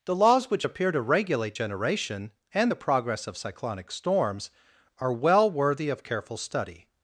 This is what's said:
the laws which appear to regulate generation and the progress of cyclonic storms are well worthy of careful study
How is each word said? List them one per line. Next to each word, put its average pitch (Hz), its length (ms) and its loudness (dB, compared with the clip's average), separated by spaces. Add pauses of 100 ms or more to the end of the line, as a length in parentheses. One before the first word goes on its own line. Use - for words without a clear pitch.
the 180 100 0
laws 240 340 6
which 196 160 0
appear 180 280 -2
to 151 100 0
regulate 127 540 0
generation 107 760 -4 (220)
and 226 180 2
the 190 60 0
progress 120 520 -2
of 98 100 -10
cyclonic 104 540 -8
storms 123 600 -2 (480)
are 127 140 -2
well 175 360 4
worthy 143 400 0
of 131 140 -4
careful 110 340 -6
study 95 520 -8 (140)